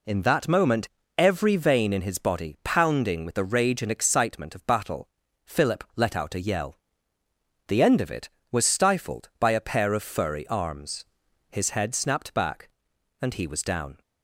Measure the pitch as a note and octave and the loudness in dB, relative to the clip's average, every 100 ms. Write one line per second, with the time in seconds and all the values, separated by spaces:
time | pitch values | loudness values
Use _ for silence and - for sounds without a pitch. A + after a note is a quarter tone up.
0 | - G2+ A#2+ C#3+ - F3+ E3 A2+ - _ | -2 0 2 0 2 2 4 2 -2 _
1 | _ - F3+ F3+ G#3+ G3 D#3 C3 G#2+ G2 | _ 2 2 4 2 2 4 4 2 0
2 | F#2+ F2+ G#2 F2 D#2+ - - F3 E3 D3 | -2 -2 -2 -2 -6 -10 -2 2 4 2
3 | G#2 E2+ E2 - F#2+ A#2+ B2 B2 G#2+ A2 | 0 -2 -4 -4 0 2 2 0 -4 -2
4 | - C#3 A#2 - D#2 - - A2+ G#2 D#2 | 0 2 0 -4 -14 -8 -2 -2 -2 -10
5 | - _ _ _ _ - C#3 G#2+ - - | -10 _ _ _ _ 0 2 0 -8 0
6 | A#2 F2+ D2+ F#2 G2 F2+ C#2 - _ _ | 0 0 -4 -4 -2 -4 -4 -10 _ _
7 | _ _ _ _ _ _ - G#2 F#3+ A#3 | _ _ _ _ _ _ -2 4 6 4
8 | D#2+ A#1 - _ _ A#2+ A2+ - F#3+ F#3+ | 2 -6 -12 _ _ 0 0 2 2 2
9 | - B1 - _ A2+ A2 - B2 G#2 G#2 | -4 -12 -12 _ 0 2 0 0 2 0
10 | - - E2 D2+ - A2 E2+ D2 D2 - | -2 -4 -2 -4 -4 -4 -4 -6 -12 -12
11 | - _ _ _ _ - - - G#2 - | -14 _ _ _ _ -4 -2 -2 -2 -2
12 | C#3+ C#3+ - - E2+ - - _ _ _ | -2 -4 -2 -2 -2 -4 -18 _ _ _
13 | _ _ B2+ - E2 - - F2 C#2+ C2+ | _ _ -6 -4 -6 -4 -4 -4 -6 -14
14 | _ _ | _ _